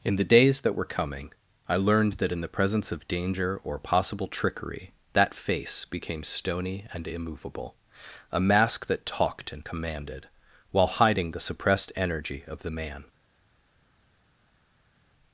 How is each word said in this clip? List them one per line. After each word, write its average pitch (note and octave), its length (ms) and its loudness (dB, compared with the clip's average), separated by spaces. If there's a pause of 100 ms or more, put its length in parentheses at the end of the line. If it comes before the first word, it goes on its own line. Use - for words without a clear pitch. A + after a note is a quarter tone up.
In G#2 120 0
the G2 80 2
days B2 380 8
that A2 140 0
were F2+ 100 -2
coming, C#2+ 460 -4 (380)
I F2+ 80 2
learned G#2 360 4
that F#2 180 -2
in E2+ 100 -2
the E2 60 -4
presence G2+ 440 0
of E2 160 -6
danger F#2 560 -2
or D2 140 -4
possible F#2 500 0
trickery - 640 -6 (220)
that G2 220 4
face - 500 -2
became E2 380 -6
stony F#2 680 -4
and E2+ 140 -8
immovable, D#2+ 680 -8 (560)
a - 80 0
mask G2+ 480 4
that - 180 -2
talked - 460 -4
and D2+ 120 -12
commanded, D2+ 680 -8 (440)
while F#2+ 160 4
hiding G2 440 2
the D#2+ 80 -6
suppressed - 560 2
energy D#2 520 -4
of C#2 120 -10
the E2+ 120 -8
man. D2+ 340 -8 (2250)